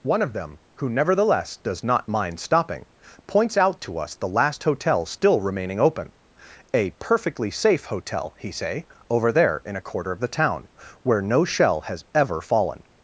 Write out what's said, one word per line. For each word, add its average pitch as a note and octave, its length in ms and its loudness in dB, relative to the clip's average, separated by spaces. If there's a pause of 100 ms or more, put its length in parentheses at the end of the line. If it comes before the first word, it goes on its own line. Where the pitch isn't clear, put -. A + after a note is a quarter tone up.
One F#3+ 200 0
of C3+ 100 -4
them, D#2 240 -8 (200)
who C3+ 120 -4
nevertheless D#3 680 2
does F#2+ 260 -6
not A#2+ 260 0
mind F#2+ 300 -2
stopping, D3+ 480 -2 (400)
points A3 280 2
out F#3+ 260 2
to E2 180 -8
us - 160 -8
the G2+ 120 -6
last B2 360 0
hotel C3 420 0
still F#3 360 2
remaining F#2+ 380 -4
open, C3+ 320 2 (640)
a G#2+ 240 2
"perfectly C#3 540 -2
safe" G3+ 340 2
hotel, - 540 -6
he G2 120 -10
say, F#2 360 -6 (220)
over A#2 200 2
there A2+ 360 2
in G2+ 100 -8
a A2 60 -6
quarter F2+ 320 -6
of F#2 80 -6
the B2 80 -2
town A2 400 -2 (320)
where A2+ 180 2
no A#2 240 2
shell G2 380 2
has F2+ 320 -10
ever A2 260 0
fallen. G2 420 -2 (220)